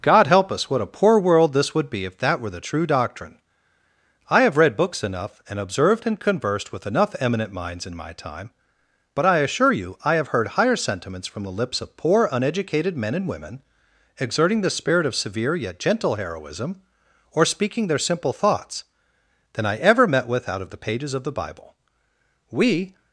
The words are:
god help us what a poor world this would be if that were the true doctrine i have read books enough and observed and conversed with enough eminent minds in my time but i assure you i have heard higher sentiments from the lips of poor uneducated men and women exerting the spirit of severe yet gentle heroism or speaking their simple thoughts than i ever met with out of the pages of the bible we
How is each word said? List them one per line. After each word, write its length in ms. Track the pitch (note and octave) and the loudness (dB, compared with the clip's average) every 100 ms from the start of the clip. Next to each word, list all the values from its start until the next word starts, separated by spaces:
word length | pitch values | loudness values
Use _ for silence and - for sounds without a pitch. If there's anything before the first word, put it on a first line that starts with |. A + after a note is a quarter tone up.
god 260 | C#3+ G3 G3+ | 6 6 8
help 240 | F#3 F#3+ | 6 4
us 180 | F#2+ - | -4 -2
what 120 | C3 | -2
a 60 | G2 | -2
poor 320 | - G3+ A3+ | 2 6 6
world 340 | F3+ E3 D#3+ | 6 6 6
this 220 | C3+ C3+ | 2 0
would 140 | D#3 C#3+ | -2 -2
be 160 | G2+ | -4
if 120 | F#2 _ | -6 _
that 240 | C3 D#3 | -2 0
were 80 | A2 | -4
the 120 | F2 | -8
true 260 | - D3 E3 | -4 -4 0
doctrine 520 | C#3 A#2 - - - _ _ _ _ _ _ _ _ - | 2 0 -4 -16 -18 _ _ _ _ _ _ _ _ 2
i 120 | F#3 | 4
have 160 | B3 D3 | 4 6
read 180 | D#3+ | 4
books 280 | G#2 F3+ - | 4 -2 -2
enough 400 | G#2 F#2 F2+ _ - | -6 -6 -8 _ -10
and 120 | G#2 | -8
observed 480 | F#2+ - D#3+ A3 A3+ | -4 0 2 2 -2
and 120 | A3 | -2
conversed 520 | - F3+ G#2 G2+ - | -2 0 -2 -2 -6
with 160 | G2+ - | -10 -4
enough 280 | B2+ G#3 - | 0 0 0
eminent 320 | B2 A#2 G#2+ | -2 0 -4
minds 340 | F#2+ F2 F2 | -6 -8 -8
in 100 | F#2 | -10
my 180 | E2+ D#2+ | -12 -12
time 360 | E2 E2 D2+ G#2 _ _ _ _ _ _ | -12 -12 -12 -14 _ _ _ _ _ _
but 140 | - F3 | 0 2
i 120 | E3+ | 2
assure 340 | C#3 - C4+ | 0 2 2
you 240 | F#3+ F2+ - | 2 -4 -4
i 120 | C#3+ | 0
have 140 | D#3+ C#3 | 0 0
heard 200 | B2 G#2+ | 0 0
higher 280 | - A#3+ A#3 | 2 2 2
sentiments 500 | - F#2+ G2 F#2 - | -2 -6 -8 -12 -10
from 160 | A2 | -10
the 80 | G2 | -8
lips 300 | F#2+ B2+ - | -4 -4 -4
of 160 | F2+ - | -8 -4
poor 320 | D#3 G#3 A3 | 2 2 2
uneducated 680 | B2+ C3 E3+ G3 D#3 F3+ D#3+ | 0 -2 -2 -2 -2 -2 -4
men 160 | G#2+ | -4
and 140 | D#3+ F#3 | -4 -4
women 340 | E2 D2+ B2+ _ _ _ _ _ - | -8 -10 -16 _ _ _ _ _ -8
exerting 440 | B2+ - E3+ A3 | -4 2 2 2
the 100 | F3+ | -2
spirit 340 | - - E3+ | -2 0 0
of 100 | D3+ | 0
severe 400 | - A2+ G#2 A#2+ | -4 -6 -4 -2
yet 220 | E3+ G2+ F2 | -2 -6 -4
gentle 380 | E3+ A3 E3 | -2 0 0
heroism 680 | G#2+ F2+ E2 D2 D#2 C#3 G3 _ _ _ _ _ | -2 -4 -8 -10 -8 -8 -8 _ _ _ _ _
or 140 | D3+ | 0
speaking 420 | E3 - G#3 - G3+ | 0 0 -4 -2 -2
their 120 | C#3+ | -2
simple 320 | - E3+ C#3 | -2 -2 -2
thoughts 540 | - G#3 C#3 - - - _ _ _ _ _ _ | 0 0 0 -6 -16 -16 _ _ _ _ _ _
than 120 | - | -4
i 120 | G#2+ A2 | -4 2
ever 300 | E3+ A#3 A#3 | 4 4 4
met 200 | C3 A#2+ | 2 0
with 200 | A#2+ - | -4 -2
out 140 | F#2 | -6
of 80 | F#2+ | -6
the 80 | G2+ | -10
pages 360 | - A#2 D3 | -6 -6 -4
of 120 | C3 | -6
the 120 | C#3 C3+ | -6 -6
bible 380 | D#2 - - _ _ _ _ _ _ _ _ | -8 -12 -20 _ _ _ _ _ _ _ _
we 440 | A#2 A#3+ E3+ F#3+ _ _ | 0 0 0 -4 _ _